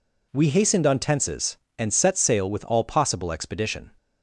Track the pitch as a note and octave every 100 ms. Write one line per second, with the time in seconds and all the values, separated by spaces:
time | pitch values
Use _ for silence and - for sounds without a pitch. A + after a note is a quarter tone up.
0 | _ _ _ C3 D#3 D#3 G#3+ F#3+ D3 C3+
1 | - D3 - C2 - - _ - A2 -
2 | F#3 - - G#2+ F#2+ G2+ - A2+ - D#3
3 | C#3+ F#2 F2+ D#2+ - E2 G#2+ D#2 D2 _
4 | _ _